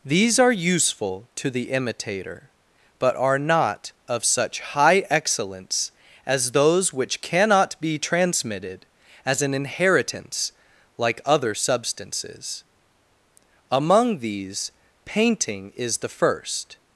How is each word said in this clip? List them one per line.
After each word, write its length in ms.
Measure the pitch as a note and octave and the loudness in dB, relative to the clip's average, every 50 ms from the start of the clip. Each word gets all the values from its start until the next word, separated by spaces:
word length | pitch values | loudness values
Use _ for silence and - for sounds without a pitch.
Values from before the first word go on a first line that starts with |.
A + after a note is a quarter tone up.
| _ | _
These 360 | C3+ D3 F3+ A3 A#3 A3 C4 | 2 2 4 4 4 6 4
are 120 | B3+ B3 | 4 4
useful 760 | B3 F#3 E3 F3 F#3 D#3+ - - - - G#2+ F#2+ F#2 F#2+ A#2 _ _ | 4 2 0 2 2 2 2 0 0 -2 -6 -6 -6 -8 -12 _ _
to 160 | - - C#3+ | -6 -6 -4
the 180 | A#2+ B2+ A#2+ - | -4 -4 -4 -2
imitator, 800 | C3 C3 B2+ A#2 G#2 - - A#2 G2+ F#2+ F2+ F2 F2 - - _ _ _ _ _ _ _ _ _ _ | -4 -2 -2 -4 -6 -8 -8 -8 -8 -8 -8 -10 -14 -16 -18 _ _ _ _ _ _ _ _ _ _
but 180 | _ B2+ B2+ - | _ 0 0 2
are 220 | - B2 C3+ C3+ | 2 2 2 2
not 540 | C#3 C#3+ D#3 E3 E3 C#3 G#2+ G2 - - - _ _ _ | 0 2 2 2 2 2 0 -2 -6 -12 -18 _ _ _
of 180 | - A#2+ A#2 - | -6 -6 -2 0
such 340 | - - B2+ A2+ - - - | 0 2 2 0 -2 -4 -10
high 460 | - - - C#3+ C#3+ D#3+ F#3 G3 F#3+ - | -12 -6 0 4 6 6 6 6 2 2
excellence 840 | - D#3 - - - - A2 F#2+ F#2+ F#2 F#2 - - - - - _ _ _ _ - - _ | 0 0 2 0 -2 -2 -4 -6 -8 -14 -10 -6 -4 -4 -4 -6 _ _ _ _ -20 -14 _
as 260 | B2+ C3+ C3+ B2 B2 | -2 -2 -2 -2 0
those 400 | A#2 D3 C#3+ D#3 E3+ F#3 F#3+ - | 2 4 6 6 4 4 0 0
which 300 | - C3 B2 - - - | -2 -2 -4 -4 -4 -8
cannot 580 | - - E3+ F3 G#3 A3 G#3 F#3+ F#3 - - _ | -6 -2 2 2 4 4 4 4 4 2 -2 _
be 200 | D3+ D#3+ D#3 D3 | -4 -4 -4 -4
transmitted 880 | - - F3 E3+ F#3 F3+ E3 - - A#2 G#2 F#2+ F#2+ F#2 F#2+ F#2 - _ _ _ _ _ - - _ | -4 -2 0 0 2 2 0 -2 -4 -4 -8 -8 -8 -12 -12 -14 -18 _ _ _ _ _ -20 -8 _
as 160 | B2+ C#3 C3+ | -2 0 0
an 120 | D3 C#3 C3+ | 0 -2 -2
inheritance 1000 | C3+ C#3 C3 - - F3 F#3+ F3+ C#3 A#2 - - - - - - - - - _ _ _ _ _ _ _ _ _ | -4 -4 -6 -2 0 2 4 4 4 2 0 -8 -10 -12 -10 -6 -6 -6 -6 _ _ _ _ _ _ _ _ _
like 240 | - A#2 A#2 A2+ - - | -2 -2 -2 -2 -2 2
other 280 | - D3+ D#3 C3 A2 G#2+ | 2 2 2 2 -2 -2
substances. 1120 | - - - C3 A#2+ A2+ - - - G2 F#2+ - - - - - - B2 - - - _ _ _ _ _ _ _ _ _ _ _ _ _ _ _ _ _ _ _ _ _ _ | -2 0 0 0 -2 -2 -8 -8 -8 -12 -10 -10 -10 -10 -10 -16 -16 -14 -14 -14 -14 _ _ _ _ _ _ _ _ _ _ _ _ _ _ _ _ _ _ _ _ _ _
Among 500 | B2+ C3+ D3 E3 F#3+ A3 B3 B3 G#3+ C#3+ | -2 0 4 4 4 4 4 2 -2 -4
these 520 | A#2 A2 G#2 G2 F#2+ F#2+ G2 - - - _ _ _ _ _ _ _ | -4 -6 -6 -6 -8 -8 -8 -8 -10 -10 _ _ _ _ _ _ _
painting 680 | - - G#3 A3+ A#3 A3 - - - G#2 G2 F#2+ G2+ _ | -6 0 2 2 2 2 0 -2 -6 -6 -10 -12 -14 _
is 240 | - B2 A#2 G#2 - | -6 -4 -4 -4 -4
the 100 | - A2+ | -6 -8
first. 680 | - - F3 C#3+ F#2+ D#2 - - - - - _ - _ _ _ _ | -2 0 0 0 0 -2 -6 -8 -8 -8 -10 _ -20 _ _ _ _